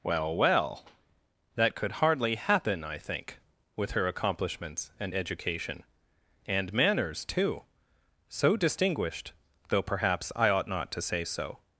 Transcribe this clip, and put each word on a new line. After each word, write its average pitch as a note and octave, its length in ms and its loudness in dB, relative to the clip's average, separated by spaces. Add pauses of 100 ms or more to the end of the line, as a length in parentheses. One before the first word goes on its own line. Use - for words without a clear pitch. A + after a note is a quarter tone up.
Well, D#2+ 320 0
well! G2+ 500 2 (680)
that A2+ 200 4
could - 180 -2
hardly C3 420 2
happen, A2 480 0
I D#2 140 -6
think, - 420 -8 (360)
with G2+ 160 -2
her F#2+ 160 2
accomplishments F2+ 920 -2
and F#2 160 -4
education, F2 720 -4 (640)
and F#2+ 280 -2
manners B2+ 520 0
too, F3+ 380 -2 (640)
so E3 300 2
distinguished D#3 760 -2 (360)
though G2+ 120 4
perhaps F#2+ 540 0
I A2+ 140 4
ought G2 180 2
not F#2 240 -4
to E2+ 100 -4
say E2+ 220 -2
so. - 360 -6 (200)